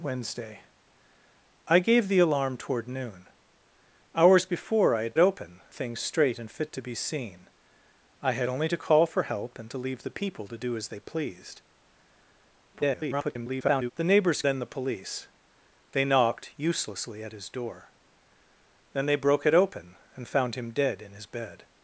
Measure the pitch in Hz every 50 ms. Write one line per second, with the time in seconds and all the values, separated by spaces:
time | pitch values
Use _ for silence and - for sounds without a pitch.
0 | 170 143 131 127 117 - - - 113 110 107 - - _ _ _ _ _ _ _
1 | _ _ _ _ _ _ _ _ _ _ _ _ _ - 165 185 180 226 233 240
2 | 208 190 196 180 175 160 147 139 135 135 131 123 - - 135 120 110 120 127 131
3 | 131 117 98 90 92 - _ _ _ _ _ _ _ _ _ _ _ _ _ _
4 | _ _ - - 165 185 190 180 185 - 180 - - - 220 220 196 147 120 110
5 | 113 117 - 156 175 196 190 - - 85 90 90 - _ - - 135 120 117 -
6 | - - - 165 151 131 117 - 117 110 - - 156 - - 135 117 127 117 -
7 | - - 160 143 123 101 90 90 90 _ _ _ _ _ _ _ _ _ _ _
8 | _ _ _ _ - 135 120 123 127 127 127 143 156 160 170 160 - - 156 151
9 | 165 165 - 190 147 - 120 101 107 123 _ - 110 110 - 131 123 131 131 123
10 | - 131 - - 202 196 - - 104 98 117 110 123 123 117 113 107 - 110 104
11 | _ - - 160 151 120 87 90 - - - - _ _ _ _ _ _ _ _
12 | _ _ _ _ _ _ _ _ _ _ _ _ _ _ _ - 156 143 127 92
13 | 156 143 131 143 - 151 - 123 117 120 131 131 123 143 143 135 123 123 _ -
14 | 165 175 196 208 185 185 147 - - 143 135 135 127 - - 139 127 135 117 95
15 | 95 - - - - _ _ _ _ _ _ _ _ _ _ _ _ _ - 139
16 | 135 139 139 131 120 113 120 - - - - - 143 165 165 - - - 101 -
17 | - 123 104 107 110 107 107 104 98 - - 127 123 113 90 90 - - _ _
18 | _ _ _ _ _ _ _ _ _ _ _ _ _ _ _ _ _ _ _ 139
19 | 139 147 147 139 127 143 143 143 - 156 151 175 196 - - 92 85 87 90 -
20 | _ _ _ 131 123 - - 143 127 123 - 131 120 117 113 143 139 131 104 92
21 | 107 98 101 101 104 _ - 117 113 95 85 85 - _ _ _